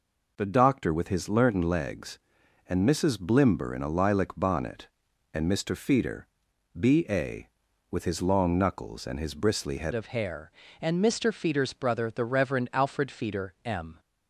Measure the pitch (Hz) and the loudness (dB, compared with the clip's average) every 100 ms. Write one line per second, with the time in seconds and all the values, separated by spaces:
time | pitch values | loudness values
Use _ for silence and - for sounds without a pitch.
0 | _ _ _ - 101 123 131 - 87 80 | _ _ _ -6 0 6 6 4 0 0
1 | - 90 - 107 127 98 85 87 67 55 | 0 -4 0 4 4 4 0 0 -2 -8
2 | - - _ _ _ _ _ 92 104 151 | -14 -18 _ _ _ _ _ 2 2 2
3 | 170 101 85 120 135 80 62 64 73 82 | 0 -2 2 6 6 4 -2 -4 -2 0
4 | 98 101 90 - 95 82 58 - - _ | 2 2 0 -2 0 0 -4 -10 -20 _
5 | _ _ _ 78 80 98 - 95 - 131 | _ _ _ -2 0 0 -2 -6 0 0
6 | 76 52 - _ _ _ _ 87 120 151 | 0 -8 -14 _ _ _ _ 0 2 2
7 | - 98 65 55 - _ _ _ _ 90 | 2 -2 -2 -8 -14 _ _ _ _ -4
8 | - 82 90 98 90 87 95 - 52 - | -4 -2 2 4 4 4 2 0 -12 -12
9 | - 65 78 71 107 104 76 69 80 117 | -8 -6 -6 0 0 0 -4 -6 -4 -6
10 | - 123 98 78 80 _ - - 160 175 | -6 -6 -6 -8 -14 _ -20 -8 -4 2
11 | 214 - 233 - 170 143 131 - 131 113 | 0 2 -2 0 0 0 -2 -2 -2 0
12 | 117 120 117 131 131 135 123 127 139 - | -2 -2 0 2 2 0 -2 0 0 0
13 | 135 - 110 98 95 _ 120 98 82 80 | -4 -2 -4 -4 -8 _ -6 -6 -8 -16
14 | _ _ | _ _